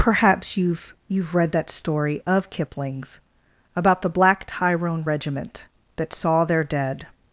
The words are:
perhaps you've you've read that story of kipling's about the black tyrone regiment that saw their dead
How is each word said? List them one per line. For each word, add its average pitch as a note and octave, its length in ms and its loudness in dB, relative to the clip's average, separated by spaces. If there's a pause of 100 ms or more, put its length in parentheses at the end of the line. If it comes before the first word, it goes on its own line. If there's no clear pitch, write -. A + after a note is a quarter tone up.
perhaps G#3 560 2
you've F3 380 -2 (120)
you've F3+ 280 -2
read E3+ 160 4
that E3 180 -2
story D3+ 560 -4
of F#3+ 240 0
kipling's C3+ 720 -8 (540)
about F#3 260 4
the F3+ 80 0
black F#3 380 4
tyrone E3+ 560 -2
regiment D3+ 640 -6 (300)
that - 160 -4
saw E3 320 2
their D#3+ 180 2
dead C#3 440 -4 (260)